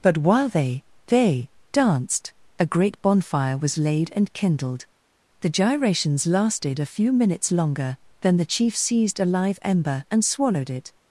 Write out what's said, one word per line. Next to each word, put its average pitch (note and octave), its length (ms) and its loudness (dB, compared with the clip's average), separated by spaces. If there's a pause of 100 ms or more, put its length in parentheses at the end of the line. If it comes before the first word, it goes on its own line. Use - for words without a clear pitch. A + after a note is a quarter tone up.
But E3+ 160 4
while A3 320 2
they C3+ 340 -2 (240)
they G3 420 2 (220)
danced G3 640 0 (240)
a F3 80 2
great F#3 360 0
bonfire D3+ 560 0
was D3 200 -2
laid D3+ 380 0
and G#3 180 0
kindled. C3+ 520 -2 (540)
The F3+ 100 -2
gyrations F#3+ 760 0
lasted F3 520 -2
a D3 60 -2
few G#3+ 260 -2
minutes A#3 400 0
longer, D3 460 -2 (240)
then F3+ 160 4
the F3 80 0
chief A#3 320 -2
seized A3+ 420 0
a F#3+ 60 0
live F#3 380 0
ember D3+ 480 0
and A3 120 2
swallowed F3+ 460 -2
it. C3 240 -10 (160)